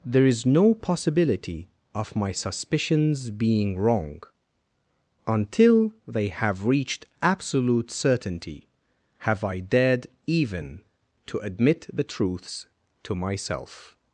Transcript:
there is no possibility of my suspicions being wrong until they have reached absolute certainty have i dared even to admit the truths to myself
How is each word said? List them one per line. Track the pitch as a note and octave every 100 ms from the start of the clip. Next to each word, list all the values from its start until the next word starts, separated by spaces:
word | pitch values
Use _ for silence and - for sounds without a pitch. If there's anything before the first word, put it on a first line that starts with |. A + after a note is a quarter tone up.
there | A#2+ C3
is | C3+ A#2
no | B2 C#3+ G#3+
possibility | A3 - E3+ - D3+ D#3+ F#2+ - E2 E2+ _ _
of | G#2+ G#2+
my | G#2 G2+
suspicions | F#2 G2 - - D#3 - D#3 D3+ C#3+ A#2+
being | G#2 A2+ A2 G2+ F#2
wrong | A2 A2+ D#2 D#2 - _ _ _ _ _ _ _ _ _ -
until | A2 G#2 - A3+ A3+ A3 - -
they | A2+ G2+
have | - G#2+ F#2+
reached | G#2+ C#3+ C3 - - _
absolute | E3+ F#3 - C#3+ B2 A#2+ A#2
certainty | - C#3+ B2 G2+ E2+ - D2 _ _ _ _ _ _
have | - G#2
i | G#2 F#2
dared | F#2 B2 C3 B2+ - _ -
even | E3 B2+ F2+ C#2 E2+ _ _ _ _ -
to | A2
admit | G#2 F#2 B2 E3 -
the | -
truths | - - G2 F2+ - - - _ _ _
to | -
myself | F#2 F#2 G2+ - C#2 C2 - - _ _